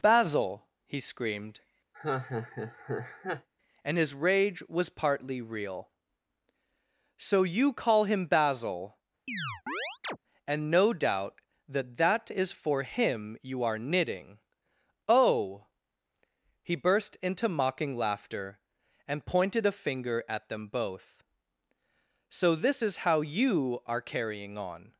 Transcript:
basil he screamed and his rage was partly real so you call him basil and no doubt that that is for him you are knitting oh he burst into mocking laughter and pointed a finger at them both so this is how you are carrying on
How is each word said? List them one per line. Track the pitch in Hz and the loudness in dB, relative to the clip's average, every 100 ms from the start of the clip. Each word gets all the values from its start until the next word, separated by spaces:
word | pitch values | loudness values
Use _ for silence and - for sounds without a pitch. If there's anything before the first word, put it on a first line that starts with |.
basil | 208 233 190 143 101 101 _ _ | 8 6 6 2 0 -4 _ _
he | _ 143 | _ -6
screamed | - - 117 104 107 - _ _ _ - 151 131 127 117 117 - 113 - - 117 120 - 190 165 _ _ _ _ | -6 -4 -4 -4 -8 -14 _ _ _ -8 -4 -4 -4 -6 -6 -10 -10 -12 -6 -6 -6 -12 -8 -8 _ _ _ _
and | 147 170 | -2 0
his | 156 | 0
rage | 139 170 196 202 175 - | 0 2 4 2 -2 -6
was | 165 175 - | -2 -2 0
partly | 151 139 131 131 | 0 0 -2 -8
real | 113 110 98 92 - _ _ _ _ _ _ _ _ _ _ _ _ _ | -6 -6 -6 -8 -12 _ _ _ _ _ _ _ _ _ _ _ _ _
so | - 196 | 2 4
you | 185 180 277 | 4 2 2
call | 240 - 214 | 2 4 4
him | 208 202 | 4 0
basil | 170 160 147 127 113 90 98 _ _ _ - 208 151 988 - - 587 960 - - _ _ | 4 4 4 2 -4 -6 -10 _ _ _ -12 -8 -8 -8 -8 -6 -6 -10 -12 -12 _ _
and | - 151 151 | -6 -4 2
no | 170 208 | 4 4
doubt | 180 131 98 98 _ _ _ - | 2 0 -2 -4 _ _ _ -6
that | 139 127 120 | -6 -6 0
that | 165 220 - | 2 2 -2
is | 202 185 | -2 -2
for | - 156 139 | -2 -2 0
him | 131 - 214 117 107 113 | -2 0 0 0 -6 -10
you | 131 127 | -8 -2
are | 120 110 | 0 0
knitting | 123 180 147 95 73 104 _ _ _ _ _ _ - | 0 0 0 -4 -10 -20 _ _ _ _ _ _ 4
oh | 247 233 131 98 98 _ _ _ _ _ _ _ _ _ _ | 6 6 4 -2 -8 _ _ _ _ _ _ _ _ _ _
he | - 165 | -6 0
burst | 180 202 - - | 4 2 0 -6
into | 185 185 226 | -4 -2 0
mocking | 160 131 - 147 | 2 0 0 -4
laughter | 123 110 104 - 107 98 98 _ _ _ _ - | 0 -2 -2 -6 -8 -8 -12 _ _ _ _ -8
and | 147 - | -8 0
pointed | 180 190 226 | 2 2 2
a | 202 196 | 0 0
finger | 156 131 123 117 - | -4 -4 -2 -4 -4
at | 107 _ | -8 _
them | 107 104 | -10 -6
both | 123 107 95 - _ _ _ _ _ _ _ _ _ _ _ _ | -2 -2 -6 -14 _ _ _ _ _ _ _ _ _ _ _ _
so | - 175 | 0 2
this | 160 233 277 | 4 2 2
is | 220 - | -2 0
how | 180 160 | 2 2
you | 151 160 262 180 131 120 | 2 0 2 2 0 -2
are | - 120 - | -4 -4 -4
carrying | 139 113 104 101 104 | -4 -4 -6 -8 -8
on | 95 85 104 | -8 -10 -16